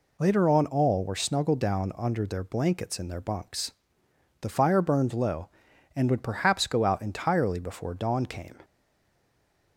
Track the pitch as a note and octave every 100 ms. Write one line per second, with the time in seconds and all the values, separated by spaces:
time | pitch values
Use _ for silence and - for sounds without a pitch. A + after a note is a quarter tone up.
0 | _ _ E3 G3+ E3+ D3+ C#3+ C#3 D3 F#2+
1 | F#2+ F#2+ - C#3+ D3 C#3 G#2+ F#2+ F#2+ -
2 | A#2+ A2+ G2+ F#2+ F#2 A2+ D#3 F3+ - -
3 | F2+ F2 F2 G2+ - - - _ _ _
4 | _ _ _ _ G#2+ - C#3 F#3+ F3 C#3+
5 | B2+ A#2 A#2+ D#2+ E2 _ _ _ _ -
6 | B2+ B2 - G#2+ F#3+ G3 - A#2+ G#2 F#2+
7 | G#2+ - - F3+ A2+ F2 F2 - F2 F2+
8 | A2 B2 B2 - - - - _ _ _
9 | _ _ _ _ _ _ _